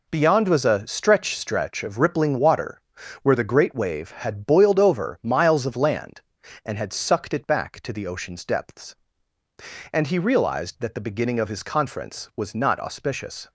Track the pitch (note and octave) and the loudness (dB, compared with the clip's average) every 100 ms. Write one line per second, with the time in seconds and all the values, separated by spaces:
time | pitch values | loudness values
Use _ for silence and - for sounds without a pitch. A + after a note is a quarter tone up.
0 | _ D#3+ D3+ G3+ G3 D#3 B2 G2+ A2 - | _ 2 4 4 4 2 4 2 -2 -2
1 | - G#3 - - - G2+ D2 - A2 G2+ | 4 4 2 -8 -4 -2 -2 -6 -8 0
2 | E3 E3 D3+ C3 D3 D3 D2 - _ _ | 2 2 0 4 4 2 -2 -10 _ _
3 | - - C3+ B2 G#2 B2+ E3+ A2+ F#2+ D2+ | -20 -2 2 2 4 2 2 0 -4 -4
4 | D#2 - A#2 G#2 G2+ D#3+ G#3 F#3+ G3+ B2 | -8 -8 -8 -6 2 6 6 6 4 2
5 | C#2 - A2+ C3 E3 D#3 B2+ A#2+ D3 A2 | -4 -6 0 4 4 4 0 0 0 -2
6 | - - _ _ - - - G#2+ G2+ - | -8 -20 _ _ -20 -14 -8 -6 -6 -6
7 | - E3+ - D3 - D3 - - - G#2+ | 0 0 0 -6 -2 -2 -2 -12 -10 -8
8 | F#2 F2+ - F2+ - A#2 - - - _ | -8 -8 -10 -12 -4 -4 -4 -20 -20 _
9 | _ _ _ _ _ - - - - D#3+ | _ _ _ _ _ -20 -18 -18 -4 -2
10 | C#3+ F3+ F#3+ C4+ F2+ C2+ F2 _ A2+ - | 0 0 2 2 2 -2 -8 _ -8 -6
11 | G#2+ G2 A#2 A#2+ G#2 G2+ - D3+ C3+ - | -8 -4 -2 0 -2 -6 -4 -4 -2 -6
12 | A1+ - - - G2+ A2 C3 G2 - - | -10 -14 -12 -8 -6 -2 -2 -2 -6 -6
13 | C#3+ B2 - - - | -6 -6 -10 -14 -16